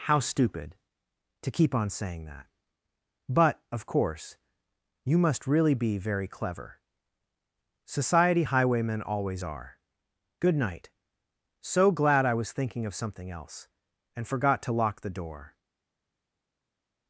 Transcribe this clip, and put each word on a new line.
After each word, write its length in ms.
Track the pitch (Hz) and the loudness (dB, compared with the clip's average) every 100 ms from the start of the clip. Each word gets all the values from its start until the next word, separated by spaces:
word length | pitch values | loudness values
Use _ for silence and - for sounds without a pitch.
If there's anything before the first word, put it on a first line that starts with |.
How 140 | - 151 | 2 0
stupid, 580 | - - 120 78 78 - _ _ _ _ _ _ | 2 0 0 0 -12 -16 _ _ _ _ _ _
to 80 | - | -6
keep 240 | - 160 | 2 2
on 160 | 120 104 | 2 -2
saying 340 | - 98 85 | -4 -6 -6
that! 220 | 78 71 65 _ _ _ _ _ _ _ - | -10 -14 -18 _ _ _ _ _ _ _ -2
But, 320 | 135 160 - _ | 4 4 2 _
of 140 | 113 | -8
course, 520 | - 151 98 80 - - _ _ _ _ _ _ | -2 0 0 -2 -14 -20 _ _ _ _ _ _
you 140 | 127 170 | 0 4
must 260 | 175 131 | 4 0
really 300 | - 151 156 | 0 2 4
be 240 | 131 117 101 | 2 0 -2
very 280 | 104 98 98 | -2 -4 -4
clever. 540 | - 98 85 57 - _ _ _ _ _ _ _ _ _ _ | -6 -6 -6 -12 -18 _ _ _ _ _ _ _ _ _ _
Society 580 | - - - 170 175 175 | -8 -4 2 4 4 2
highwaymen 600 | 156 131 127 120 113 110 | 2 2 4 2 0 -2
always 420 | 98 104 98 92 | -4 -4 -2 -4
are. 380 | 87 71 62 - _ _ _ _ _ _ | -6 -8 -12 -20 _ _ _ _ _ _
Good 160 | 180 | 2
night. 380 | 151 107 85 - _ _ _ _ _ _ _ | 2 0 -4 -16 _ _ _ _ _ _ _
So 280 | - 180 196 | -4 4 4
glad 360 | 156 147 143 131 | 4 4 4 4
I 100 | 117 | 0
was 160 | 110 | -2
thinking 340 | - 135 123 110 | -4 -4 -4 -6
of 80 | |
something 380 | - 113 95 90 | -4 -8 -8 -10
else 380 | 85 73 - - _ _ _ _ - | -10 -12 -18 -20 _ _ _ _ -12
and 120 | 113 | -6
forgot 340 | 131 143 131 | 0 2 0
to 100 | - | 0
lock 300 | 117 110 - | 0 0 -2
the 160 | 101 90 | -8 -8
door!" 400 | 82 76 71 _ _ _ _ _ _ _ _ _ _ _ _ _ _ _ | -8 -10 -16 _ _ _ _ _ _ _ _ _ _ _ _ _ _ _